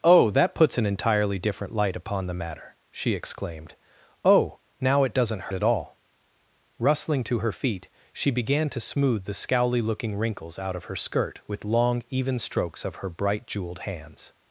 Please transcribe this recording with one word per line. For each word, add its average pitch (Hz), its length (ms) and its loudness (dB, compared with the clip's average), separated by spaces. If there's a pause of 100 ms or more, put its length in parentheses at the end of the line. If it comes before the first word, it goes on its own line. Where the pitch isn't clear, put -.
"Oh, 170 280 8
that 143 240 2
puts 151 240 4
an 110 80 2
entirely 101 500 2
different 101 380 -4
light 104 200 0
upon 95 300 -4
the 90 80 -4
matter," 82 420 -8 (140)
she - 240 -4
exclaimed. 82 640 -6 (500)
"Oh, 170 320 4 (220)
now 135 240 2
it 127 100 -2
doesn't 113 400 -2
at 95 100 -2
all!" 107 340 0 (800)
Rustling 139 460 2
to 117 160 0
her 101 140 0
feet, 104 340 -4 (240)
she - 180 -2
began 135 420 0
to 120 100 -4
smooth 127 420 2
the 101 100 -4
scowly 123 480 2
looking 107 360 -2
wrinkles 101 420 -4
out 95 160 -4
of 87 100 -8
her 95 120 -6
skirt 98 500 -4
with 104 160 -6
long 120 460 0
even 131 280 -2
strokes - 460 -4
of 92 140 -6
her 95 120 -6
bright 101 380 -2
jeweled 87 320 -6
hands. 78 540 -10 (180)